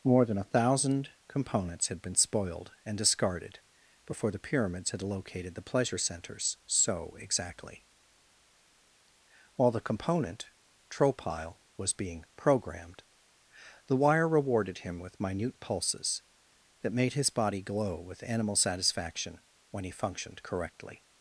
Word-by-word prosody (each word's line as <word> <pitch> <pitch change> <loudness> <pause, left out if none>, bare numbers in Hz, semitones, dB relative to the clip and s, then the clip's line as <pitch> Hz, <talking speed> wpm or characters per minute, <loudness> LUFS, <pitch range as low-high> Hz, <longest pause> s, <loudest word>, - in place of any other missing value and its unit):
More 125 -1 +7
than 110 -3 -2
a 100 0 -5
thousand 135 +3 +3 0.2
Components 115 - -1
had 90 -4 -8
been 90 0 -9
spoiled 95 -6 +3
and 105 -1 -6
discarded 100 -4 +3 0.5
before - - -3
the - - -10
Pyramids 90 0 0
had - - -7
located 95 -2 -7
the - - -10
pleasure 115 +1 0
centers 85 0 -1
so - - +3
exactly. - - -3 1.7
While 125 -2 +5
the 115 - -2
Component, 150 +11 -2 0.4
Tropile, 85 - 0 0.2
was - - +1
being 85 -5 -8
"programmed," 90 - 0 0.8
the 130 - +3
wire 155 +4 +6
rewarded 120 - +2
him 85 -1 -9
with 90 0 -15
minute 100 +5 -3
pulses - - -1 0.6
that - - -2
made 125 +1 +2
his 140 -4 +4
body 105 -5 -1
glow 100 -1 -3
with 90 +6 -14
animal 115 -4 -2
satisfaction 90 -3 +2 0.3
when 100 - -8
he 90 - -7
functioned - - -7
correctly. - - -8
105 Hz, 130 wpm, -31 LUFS, 90-125 Hz, 1.7 s, More